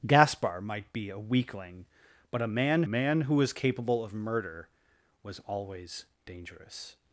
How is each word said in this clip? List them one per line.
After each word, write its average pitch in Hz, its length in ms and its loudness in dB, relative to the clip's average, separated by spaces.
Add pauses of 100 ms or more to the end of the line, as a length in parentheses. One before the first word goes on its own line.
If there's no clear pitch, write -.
Gaspar 127 540 6
might 104 320 -8
be 104 180 -6
a 98 80 -10
weakling, 104 680 -2 (460)
but 120 100 -2
a 117 60 0
man 139 360 2
man 135 380 0
who 147 140 0
was 143 180 4
capable 120 520 0
of 101 80 -12
murder 107 560 -4 (560)
was 101 220 -12
always 98 580 -8 (200)
dangerous. - 680 -16 (180)